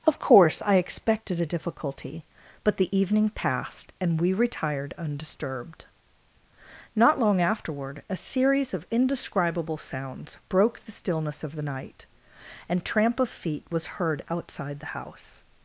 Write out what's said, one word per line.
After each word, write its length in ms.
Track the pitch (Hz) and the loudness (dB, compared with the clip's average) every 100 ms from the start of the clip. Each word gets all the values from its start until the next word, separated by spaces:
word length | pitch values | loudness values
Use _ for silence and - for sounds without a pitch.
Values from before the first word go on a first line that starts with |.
| - | 0
Of 120 | - | 0
course 420 | - 226 165 - | 8 8 8 4
I 100 | - | 2
expected 640 | 190 180 - - 220 - 170 | 2 2 -2 0 0 -2 -4
a 60 | |
difficulty; 800 | 165 165 170 - 143 - - 165 - - - - | -2 -2 -4 -6 -8 -6 -10 -12 -14 -20 -20 -2
but 140 | 208 - | 0 2
the 180 | 190 196 | 2 2
evening 340 | 185 214 214 | 2 2 2
passed, 640 | - 156 127 120 - - _ | 0 -2 -2 -4 -10 -14 _
and 200 | 175 160 | 0 2
we 120 | 175 | 0
retired 600 | 190 240 - 151 143 139 - | 2 0 0 -4 -4 -6 -6
undisturbed. 880 | 160 143 160 - 139 131 123 156 - _ _ _ _ _ _ _ - - - - | -6 -6 -8 -8 -6 -6 -10 -16 -20 _ _ _ _ _ _ _ -20 -20 -8 4
Not 240 | 247 294 | 4 4
long 200 | 220 190 | 2 2
afterward 600 | 175 214 - 143 135 143 - | 0 -2 -6 -6 -8 -10 -8
a 60 | 190 | -8
series 580 | - 254 269 277 269 | -4 2 2 2 0
of 120 | 185 - | -4 -2
indescribable 880 | 233 254 269 - 196 175 165 160 156 | 0 2 0 0 0 0 0 -4 -6
sounds 600 | - 131 135 127 151 - _ | -6 -6 -6 -8 -12 -14 _
broke 320 | 185 226 - | 4 4 2
the 120 | - | -16
stillness 520 | - - 160 156 - | -6 -2 -2 -2 -4
of 120 | 147 151 | -8 -6
the 60 | |
night, 460 | 147 131 - - - _ _ - - - - | -6 -6 -10 -16 -20 _ _ -20 -20 -18 -2
and 160 | 180 | -2
tramp 360 | - 214 220 240 | 0 2 2 2
of 100 | 247 | -2
feet 340 | - 170 151 - | -2 -4 -4 -2
was 160 | 165 - | -4 -4
heard 360 | - 165 147 - | -2 -2 -2 -4
outside 500 | 175 - - 143 143 | -6 -6 -8 -8 -8
the 80 | 147 | -8
house. 560 | 127 - - - - _ _ | -8 -10 -14 -18 -20 _ _